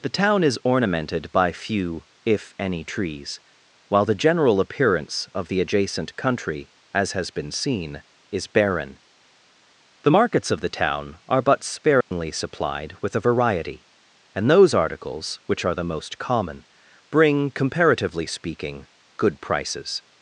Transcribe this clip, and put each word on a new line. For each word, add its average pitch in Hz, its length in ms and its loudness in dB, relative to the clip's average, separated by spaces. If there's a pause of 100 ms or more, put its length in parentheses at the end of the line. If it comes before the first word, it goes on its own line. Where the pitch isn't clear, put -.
The 139 80 -6
town 202 340 2
is 135 200 4
ornamented 87 680 0
by 90 200 4
few, 85 540 -4 (200)
if 107 320 0
any, 92 260 -4
trees, 78 560 -8 (480)
while 101 180 4
the 104 140 0
general 151 400 4
appearance 92 760 0
of 95 120 -4
the 92 140 0
adjacent 92 540 -2
country, 92 560 -4 (200)
as 98 200 0
has 90 180 -4
been 73 220 -8
seen, 82 500 -6 (300)
is 92 160 -6
barren. 85 500 0 (1040)
The 151 160 4
markets 196 380 2
of 87 80 -2
the 87 80 -4
town 73 500 -4 (100)
are 131 140 2
but 135 220 2
sparingly 92 680 0
supplied 76 720 -6
with 101 140 -4
a 113 40 2
variety, 107 680 0 (480)
and 104 120 0
those 170 240 8
articles 80 760 -2
which - 180 -2
are 90 100 2
the 90 80 -4
most 82 380 -6
common, 90 440 -2 (460)
bring, 143 400 4
comparatively 123 760 0
speaking, 71 580 -8 (300)
good 98 240 0
prices. - 640 -6 (180)